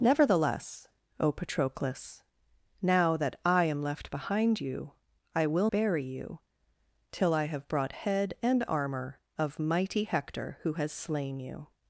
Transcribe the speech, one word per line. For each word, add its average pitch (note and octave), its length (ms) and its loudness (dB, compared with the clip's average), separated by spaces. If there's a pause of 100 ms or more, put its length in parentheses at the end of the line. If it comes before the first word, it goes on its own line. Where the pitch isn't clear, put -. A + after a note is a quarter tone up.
Nevertheless, A3 840 2 (320)
O D3+ 120 4
Patroclus, - 920 -4 (580)
now F3+ 360 4
that D3+ 280 -2
I F3+ 200 4
am D3 180 0
left D3 260 -4
behind G#3+ 500 0
you, C3+ 340 -6 (420)
I D#3+ 100 4
will E3+ 260 2
bury G3+ 320 0
you, C3 380 -8 (720)
till F3 200 4
I D#3 120 2
have D3+ 240 -6
brought C#3 240 0
head G3 540 -2
and B3 240 2
armour C#3 520 -2 (200)
of D3+ 220 -2
mighty F3+ 420 0
Hector - 600 -4
who D#3 100 0
has D3+ 180 -2
slain C#3 480 -6
you. C3 300 -12 (200)